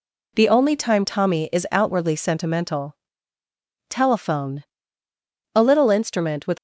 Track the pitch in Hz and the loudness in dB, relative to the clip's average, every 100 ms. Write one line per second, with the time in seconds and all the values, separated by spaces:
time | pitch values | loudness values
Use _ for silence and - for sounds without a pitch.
0 | _ _ _ - 220 233 277 294 - 208 | _ _ _ 2 4 4 2 -2 0 0
1 | 196 - 196 165 156 180 170 190 214 185 | 0 -2 0 0 -2 -4 -2 -2 -2 -2
2 | 170 156 - 160 165 165 170 147 143 _ | -2 -4 -4 -4 -2 -4 -4 -6 -8 _
3 | _ _ _ _ _ _ _ _ _ 233 | _ _ _ _ _ _ _ _ _ 0
4 | 262 226 - 151 139 139 - _ _ _ | 0 2 -2 -4 -4 -10 -14 _ _ _
5 | _ _ _ _ _ 220 233 294 254 202 | _ _ _ _ _ 2 4 4 4 2
6 | 226 - 165 147 - 170 | 0 -4 -2 -4 -4 -4